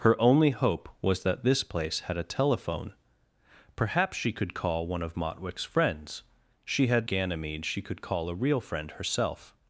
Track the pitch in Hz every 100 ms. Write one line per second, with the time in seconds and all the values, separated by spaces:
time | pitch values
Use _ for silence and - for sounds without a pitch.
0 | 113 110 117 143 156 - 120 82 - -
1 | 98 92 95 92 120 131 - 87 80 -
2 | - 85 82 - 143 117 - 85 90 -
3 | _ _ _ _ _ - - - 107 170
4 | 190 - 120 - 87 - 90 82 85 87
5 | 85 85 80 - 90 - - 160 151 76
6 | 78 - _ _ _ _ - - 127 120
7 | 113 95 92 82 78 78 80 - - 92
8 | - 90 85 87 135 139 - 80 76 -
9 | - - 101 - - _